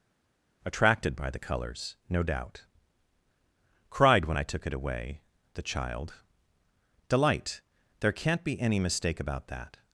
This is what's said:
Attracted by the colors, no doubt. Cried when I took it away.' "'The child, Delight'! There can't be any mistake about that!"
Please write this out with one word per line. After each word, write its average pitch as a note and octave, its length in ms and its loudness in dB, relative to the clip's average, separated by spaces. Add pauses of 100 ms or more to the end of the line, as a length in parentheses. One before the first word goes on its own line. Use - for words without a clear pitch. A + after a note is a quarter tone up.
(640)
Attracted G#2+ 520 2
by C2 160 -6
the B1 80 -10
colors, - 560 -6 (120)
no F2 140 2
doubt. D2 440 -4 (1200)
Cried B2+ 360 6
when D2+ 120 -2
I D2 80 0
took - 240 -6
it D#2+ 60 -4
away.' C2 480 -6 (340)
"'The - 80 -6
child, B1 500 -6 (920)
Delight'! B2+ 540 0 (400)
There G#2 100 4
can't E3 320 -2
be C3 160 -4
any A2 180 2
mistake F2+ 420 0
about C#2 280 -6
that!" B1+ 320 -12 (140)